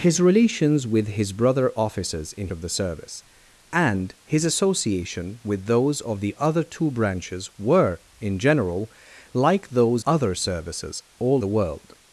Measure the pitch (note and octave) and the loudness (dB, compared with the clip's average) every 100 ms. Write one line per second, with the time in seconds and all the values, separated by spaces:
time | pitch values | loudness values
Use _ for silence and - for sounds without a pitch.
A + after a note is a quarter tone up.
0 | F3 E3 F3+ G3+ A#3 - D3+ D3+ A#2+ A2 | 4 4 6 6 4 4 2 2 2 0
1 | G#2+ G2+ G2+ F#2+ B2 C3+ B2+ - G#2+ - | 0 -2 -2 2 2 2 0 0 -2 -2
2 | F2+ E2 D#2 - F#2 E2+ E2+ - F#2+ D#2 | -6 -6 -8 -8 -8 -6 -6 -4 -4 -6
3 | - - - - - _ _ E3 D#3 F#2+ | -12 -18 -18 -20 -20 _ _ 0 2 0
4 | F#2 - - D#3 E3 - G3 F#3 - F#2 | -4 -8 -2 0 0 0 0 0 -2 -2
5 | F2 - F2 A2+ G2+ G2+ G2 A#2 C#3 D3 | -4 -8 -10 -8 -4 -4 0 2 2 -2
6 | A#2+ G2+ G2+ - D3 D#3+ E3 - D#3 A#2+ | -6 -4 -4 -2 -2 0 -4 -4 -2 0
7 | G#2+ F#2 - F#2 F#2+ - G#2 F#3 B2 E2+ | -2 -2 -8 -12 -12 -6 2 4 2 -2
8 | - - G#2+ F#2+ B2+ D3+ F2+ F2 A2 - | -12 -8 -4 0 2 2 0 -4 -8 -12
9 | - - - B2 C#3+ G3 - B2 A#2 A#2+ | -20 -20 -6 0 2 2 0 2 2 2
10 | A#2+ D#3 A2+ F2+ - F2 E2 - D#2 - | 2 2 0 -2 -4 -6 -8 -10 -10 -12
11 | _ _ B2 C#3 G2 G#2+ F2+ C#2+ - - | _ _ 0 2 2 0 0 -4 -14 -20
12 | _ | _